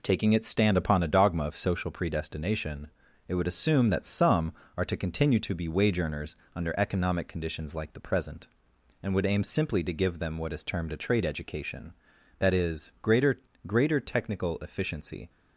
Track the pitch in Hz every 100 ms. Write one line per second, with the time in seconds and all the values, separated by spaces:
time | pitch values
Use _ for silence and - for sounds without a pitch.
0 | - 92 107 110 - - 107 95 - 95
1 | 82 95 101 82 76 - 92 87 85 -
2 | 85 76 - 78 82 107 80 73 78 _
3 | _ _ - 92 85 - - 151 120 87
4 | - - 170 95 82 - - - 90 98
5 | 92 - 147 113 - 87 82 85 104 87
6 | 82 76 76 - _ 87 82 90 101 98
7 | 90 87 80 82 80 - 76 78 76 -
8 | - 92 73 71 - _ _ _ _ _
9 | 98 95 95 101 104 - 156 104 82 78
10 | 92 85 80 80 80 76 - 87 82 78
11 | - 120 85 71 73 78 71 65 - -
12 | _ _ _ _ 95 92 87 80 - _
13 | 110 113 143 - _ _ 92 107 151 147
14 | - 123 - 98 90 82 - - 92 76
15 | - - - _ _